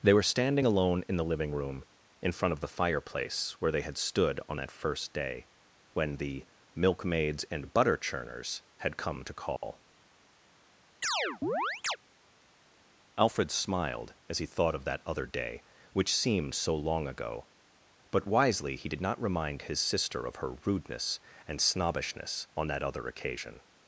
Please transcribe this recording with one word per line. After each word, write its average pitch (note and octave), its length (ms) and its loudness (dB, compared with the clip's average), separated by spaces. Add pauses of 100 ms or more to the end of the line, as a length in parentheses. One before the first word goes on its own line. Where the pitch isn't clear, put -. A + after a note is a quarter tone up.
They G2+ 100 10
were G#2 100 8
standing C3+ 420 2
alone F#2 440 4
in F#2+ 80 0
the E2 80 2
living D#2 280 0
room C#2 320 -4 (380)
in F2+ 100 2
front F2+ 200 0
of D2+ 80 -2
the E2 80 -4
fireplace - 880 -2
where D#2+ 140 2
they D2+ 100 2
had C#2+ 160 -6
stood C#2+ 500 2
on D2+ 100 -4
that C#2 140 -6
first - 420 -4
day B1+ 340 -4 (460)
when D2 260 0
the C#2 260 -4 (280)
"milkmaids E2 760 2
and C#2+ 240 -6
butter A2+ 220 4
churners" A#1+ 680 -8 (160)
had D#2 180 -2
come C2+ 280 -4
to - 100 -10
call. - 460 -8 (3250)
Alfred G#2 360 4
smiled C#2 600 -2 (140)
as - 100 -4
he D#2 80 -2
thought E2 280 2
of C2+ 120 -6
that C2+ 200 -2
other D2 200 -2
day A#1+ 360 -6 (300)
which F#2+ 220 2
seemed F2 420 2
so - 180 0
long D#2 320 0
ago, A1+ 400 -6 (640)
but G2 160 2
wisely G2 480 4
he D2 140 -8
did D#2 120 -2
not F#2+ 220 0
remind D#2+ 400 0
his D2+ 160 -4
sister - 480 -2
of A#1+ 100 -6
her B1+ 280 -4
rudeness - 560 -2 (260)
and D2+ 140 -6
snobbishness - 960 -2
on D#2 100 0
that D2 160 -2
other C2+ 240 -4
occasion. A#1+ 540 -8 (280)